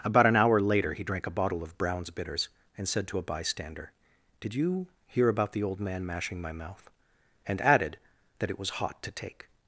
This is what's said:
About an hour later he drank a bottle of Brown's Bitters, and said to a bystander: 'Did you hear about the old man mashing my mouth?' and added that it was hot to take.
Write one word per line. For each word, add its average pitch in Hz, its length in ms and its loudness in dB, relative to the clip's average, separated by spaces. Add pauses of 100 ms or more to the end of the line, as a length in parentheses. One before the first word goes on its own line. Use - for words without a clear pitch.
About 117 220 8
an 113 100 6
hour 110 240 6
later 101 340 2
he - 100 -8
drank 92 240 -4
a 104 40 -6
bottle 90 320 -2
of 82 140 -14
Brown's 90 320 -2
Bitters, 82 400 -6 (280)
and 98 120 -6
said 98 180 -2
to 101 100 -4
a 90 40 0
bystander: 80 720 -6 (480)
'Did 110 160 -8
you 180 320 -2 (180)
hear 123 240 2
about 104 240 0
the 104 100 -2
old 95 160 -4
man 92 260 -4
mashing 87 360 -6
my 82 100 -8
mouth?' 82 380 -14 (560)
and 98 160 -2
added 98 360 4 (420)
that 104 120 -4
it - 80 -6
was 95 120 -6
hot - 320 -6
to - 80 -8
take. - 380 -14 (180)